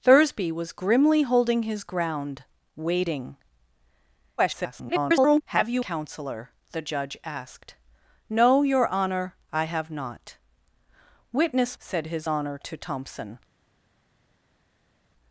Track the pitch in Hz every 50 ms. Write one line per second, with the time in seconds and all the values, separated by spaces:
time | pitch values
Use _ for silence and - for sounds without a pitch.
0 | _ 254 262 285 311 294 - - 190 165 160 165 170 165 - - 185 190 226 254
1 | 285 302 311 311 285 240 254 247 240 226 233 240 220 214 214 208 - - 185 180
2 | 170 165 156 147 143 143 139 135 - _ _ _ _ _ _ 156 160 165 175 180
3 | 180 170 156 135 120 135 135 _ _ _ _ _ _ _ _ _ _ _ _ _
4 | _ _ _ _ _ _ _ - 202 165 - - - 120 - - 254 233 - 294
5 | 285 - 339 285 262 294 294 302 _ - - 175 214 220 240 254 240 - 175 156
6 | 151 - - - 143 139 123 110 120 - _ _ _ _ - 165 160 - 156 143
7 | 139 139 - - - 160 151 135 127 - - - - - - _ _ _ _ _
8 | _ _ _ _ _ _ 214 220 233 247 262 277 294 277 269 262 254 - 180 196
9 | 190 185 185 185 185 180 _ _ _ _ - 156 160 160 170 160 156 160 156 151
10 | 135 120 117 - _ - - _ _ _ _ _ _ _ _ _ _ _ _ _
11 | _ _ _ _ _ _ - 254 339 - - 262 247 247 - _ - - - 165
12 | 147 156 165 160 156 160 156 151 147 147 143 139 - - 160 143 - - 151 131
13 | 135 - - - 117 101 113 117 _ _ _ _ _ _ _ _ _ _ _ _
14 | _ _ _ _ _ _ _ _ _ _ _ _ _ _ _ _ _ _ _ _
15 | _ _ _ _ _ _